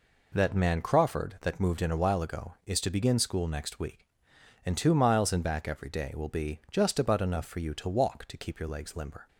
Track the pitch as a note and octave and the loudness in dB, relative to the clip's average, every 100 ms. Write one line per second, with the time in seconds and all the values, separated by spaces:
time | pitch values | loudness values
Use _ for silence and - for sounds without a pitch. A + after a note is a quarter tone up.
0 | _ _ _ G2+ G2 F#2+ F2+ E2 - D3+ | _ _ _ 0 2 4 2 2 4 4
1 | E3+ D#2 - - F2 - F#2 E2 E2+ E2 | 4 -2 -6 -4 -6 0 0 0 0 2
2 | F#2 G2 D#2+ D#2 F2 - - F#2 G2 F#2+ | 2 2 -2 -6 -10 -14 -4 -2 0 0
3 | B2 B2 - F#2+ E2+ D2+ - - D#2 - | 2 2 0 0 -2 -4 -6 -8 -8 -8
4 | _ _ _ _ - _ - F2 D3+ D#3 | _ _ _ _ -20 _ -4 2 4 6
5 | B2 A2 G2+ F#2 E2 D#2 D#2+ D2+ C#2+ D#2+ | 6 4 4 0 0 -2 -4 -8 -6 -6
6 | C#2 D2+ D2+ E2 D2+ D2+ - - G3+ - | -6 -6 -4 -4 -4 -6 -4 0 2 2
7 | A2+ G#2 F#2 E2+ - F2+ D#2+ D2+ F#2 G#2 | 2 2 2 0 -4 -6 -6 -4 -2 0
8 | C#3 - - - - - D#2 D2+ D#2 E2+ | 0 -2 -16 -10 -10 -8 -8 -8 -8 -8
9 | D2 - - | -10 -10 -20